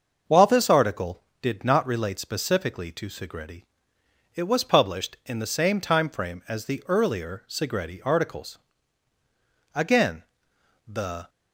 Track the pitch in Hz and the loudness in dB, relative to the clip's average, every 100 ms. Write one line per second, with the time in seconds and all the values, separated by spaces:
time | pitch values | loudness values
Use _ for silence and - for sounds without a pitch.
0 | _ _ _ 160 202 247 - 156 110 - | _ _ _ 8 8 6 6 6 4 0
1 | 87 - _ _ 127 98 120 147 131 117 | -6 -8 _ _ -4 -2 2 2 2 -4
2 | 107 95 - 101 - 185 123 - 87 - | -4 -6 -8 -6 0 0 0 -8 -10 -10
3 | 101 - 87 82 80 85 _ _ _ _ | -12 -10 -12 -12 -12 -16 _ _ _ _
4 | _ _ _ - 175 240 - 160 104 82 | _ _ _ -8 -2 -2 4 4 4 -4
5 | - - - 117 110 - 175 208 - 160 | -8 -12 -8 -6 -4 0 0 0 0 0
6 | 160 - 90 87 - 110 - 139 - 190 | 0 -4 -8 -8 -8 -8 -6 -8 -2 -2
7 | 220 101 82 95 _ - 143 113 82 87 | 0 -4 -8 -12 _ -8 -4 -4 -6 -8
8 | 135 165 165 73 - - _ _ _ _ | -2 0 -2 -8 -14 -20 _ _ _ _
9 | _ _ _ _ _ _ _ 143 160 247 | _ _ _ _ _ _ _ -6 2 4
10 | 131 82 _ _ _ _ _ _ - 104 | 2 -2 _ _ _ _ _ _ -10 -8
11 | 95 85 85 _ _ | -6 -8 -12 _ _